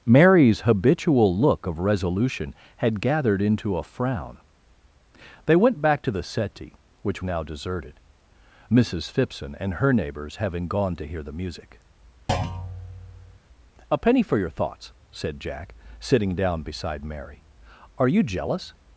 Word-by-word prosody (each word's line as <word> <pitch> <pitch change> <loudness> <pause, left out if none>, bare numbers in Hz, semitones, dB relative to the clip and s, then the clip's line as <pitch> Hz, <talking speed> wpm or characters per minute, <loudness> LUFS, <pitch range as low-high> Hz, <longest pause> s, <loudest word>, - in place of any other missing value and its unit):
Mary's 135 - +8
habitual 115 - +4
look 105 - +2
of 85 -3 -4
resolution 95 - -1 0.2
had 110 -4 -1
gathered 110 -10 +1
into 105 -2 0
a - - -4
frown. 125 0 -5 1.1
They 160 - +6
went 240 - +5
back 150 -2 +3
to - - -1
the - - -5
settee, - - -7 0.3
which - - -4
now 85 -3 -4
deserted: 80 0 -9 0.7
Missus 110 -8 +2
Phipson 70 +1 -3
and 95 0 -4
her 135 +8 +2
neighbors 75 - -3
having 90 -5 -4
gone 100 -3 -1
to 75 -1 -10
hear 80 -1 -9
the 75 +1 -13
music." 90 -3 -11 2.1
'A - - +2
penny 245 +2 +5
for 185 - 0
your 95 -5 -2
thoughts," - - -6 0.2
said 70 -2 -8
Jack, - - -10 0.2
sitting 95 -3 +1
down 90 -5 -1
beside 75 -1 -8
Mary. 75 -2 -13 0.5
Are 130 -1 +3
you 225 - +4
jealous?" - - -5
95 Hz, 140 wpm, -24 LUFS, 80-125 Hz, 2.1 s, Mary's